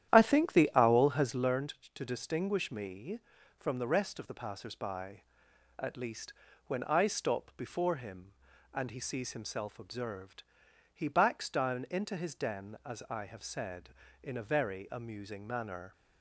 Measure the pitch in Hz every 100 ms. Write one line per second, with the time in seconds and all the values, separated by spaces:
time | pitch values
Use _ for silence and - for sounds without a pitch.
0 | _ 220 220 285 330 180 151 135 117 117
1 | 143 139 127 123 127 127 143 - - -
2 | 123 120 - 160 196 196 - 107 101 92
3 | 131 226 _ _ - _ - 123 123 175
4 | 196 - - - 113 98 110 - 107 92
5 | 95 101 _ _ _ _ _ - 127 123
6 | 123 113 - - - - _ 127 123 156
7 | 202 - 147 120 - - 127 - 175 151
8 | 117 95 95 _ _ - _ 139 131 131
9 | - 135 123 - 107 117 107 - 95 117
10 | 120 98 95 - _ _ _ _ _ _
11 | 151 170 214 - - 151 131 123 131 180
12 | 208 175 170 - 123 98 98 107 - 113
13 | - 117 98 110 - - 107 90 - -
14 | - _ 143 123 107 147 113 95 98 120
15 | 117 104 101 101 104 120 110 90 92 _
16 | _ _